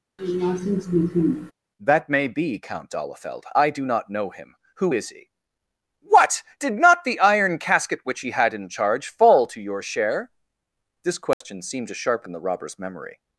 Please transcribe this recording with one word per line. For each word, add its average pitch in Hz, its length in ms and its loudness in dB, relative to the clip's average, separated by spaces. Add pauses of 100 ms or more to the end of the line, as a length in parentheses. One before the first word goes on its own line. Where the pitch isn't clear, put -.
(1800)
"That 143 300 0
may 143 180 0
be, 123 320 -4
Count 82 320 -12
d'Ahlefeld; 69 540 -10 (100)
I 147 160 4
do 143 140 -6
not 120 240 -2
know 101 220 -4
him. 64 240 -20 (220)
Who 175 180 0
is 107 180 -2
he?"" - 200 -20 (720)
What! - 420 4 (160)
did 269 160 -4
not 349 300 4
the 254 160 -4
iron 196 380 4
casket 170 460 0
which 127 180 -4
he 123 100 -8
had 113 220 2
in 98 140 -10
charge 113 400 -2
fall 185 400 6
to 110 140 -16
your 98 200 -6
share?" 131 500 -4 (720)
This 170 140 -4
question - 440 -6
seemed 120 260 -8
to 98 60 -12
sharpen 113 380 -4
the 85 80 -10
robber's 87 380 -6
memory. 92 420 -12 (180)